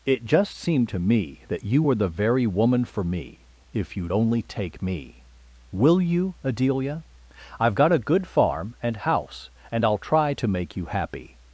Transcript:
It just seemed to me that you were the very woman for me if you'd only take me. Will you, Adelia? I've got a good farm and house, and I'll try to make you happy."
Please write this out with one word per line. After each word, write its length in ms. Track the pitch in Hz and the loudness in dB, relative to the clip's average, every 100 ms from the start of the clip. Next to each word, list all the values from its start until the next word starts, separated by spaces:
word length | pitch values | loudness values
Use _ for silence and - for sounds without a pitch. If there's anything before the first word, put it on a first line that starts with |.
It 220 | - 123 | 0 -2
just 320 | 117 160 202 - | 2 2 2 -4
seemed 320 | - 151 117 | 0 0 0
to 100 | 92 | 0
me 440 | 90 117 78 67 - | 2 2 0 -10 -8
that 160 | 90 | -6
you 180 | 104 131 | 0 0
were 140 | 156 117 | 2 2
the 120 | 95 | 0
very 380 | 82 107 131 117 | 0 0 2 0
woman 400 | 92 117 123 120 | 2 2 2 0
for 180 | - | -4
me 360 | 87 87 62 - - _ _ | -2 -4 -6 -16 -20 _ _
if 240 | 110 87 - | -6 -4 -6
you'd 160 | 87 | -2
only 300 | 98 113 117 | 0 2 0
take 420 | - - 90 - | -4 -6 -6 -4
me. 400 | 95 87 65 - - - - - - | -4 -4 -8 -20 -20 -20 -20 -20 -12
Will 300 | 92 135 180 | 2 4 4
you, 340 | 175 170 185 - | 2 0 -2 -4
Adelia? 640 | 135 117 131 135 135 156 - - - - - - | -6 0 0 0 -4 -8 -12 -20 -20 -20 -20 0
I've 160 | 117 | 2
got 180 | 104 156 | 4 4
a 60 | 165 | 4
good 280 | - 180 185 | 2 0 2
farm 480 | 156 101 71 98 - | 2 2 0 -8 -6
and 140 | 120 107 | -6 -2
house, 540 | 151 135 82 - - - - | -2 -2 -2 -16 -20 -20 -6
and 140 | 117 | 0
I'll 120 | 110 104 | 0 0
try 360 | - 156 147 | 2 2 2
to 140 | 139 113 | 0 0
make 260 | 92 87 | 0 -2
you 120 | - 85 | -6 -4
happy." 520 | 101 80 71 64 - - | -4 -4 -8 -14 -20 -20